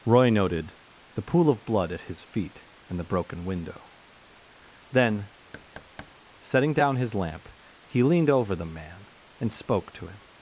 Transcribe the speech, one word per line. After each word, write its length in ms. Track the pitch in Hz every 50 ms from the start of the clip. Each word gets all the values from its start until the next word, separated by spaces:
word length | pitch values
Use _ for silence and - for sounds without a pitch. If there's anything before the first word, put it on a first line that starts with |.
| -
Roy 280 | 113 113 123 127 120
noted 460 | 110 104 98 87 87 80 78 - - - - - - - - - -
the 80 | -
pool 260 | 104 - - 170 170 151
of 160 | 127 107 -
blood 260 | - 113 101 90 82
at 180 | 87 85 - -
his 140 | 87 - -
feet 420 | - - 113 90 80 - - - - - - -
and 120 | - 90 87
the 120 | 85 85
broken 340 | 95 90 85 - - 87 87
window; 460 | 92 95 87 82 85 - - - - - - - - - - - - - - - - - - - - - - - -
then, 380 | - 127 127 113 107 104 104 101 - - - - - - - - - - - - - - - - - - - - - -
setting 320 | - - - 131 135 156
down 240 | 151 151 147 143 135
his 180 | 123 127 113 107
lamp, 360 | 101 92 80 78 80 - - - - - - - - -
he 160 | - - 120
leaned 280 | 120 139 175 175 160 147
over 260 | 139 131 117 98 95
the 100 | 82 87
man 440 | 82 80 80 78 78 87 98 104 - - - - - -
and 140 | - 120 110
spoke 400 | - - - - 120 95 - -
to 160 | - - -
him. 140 | - 98 104 - - - -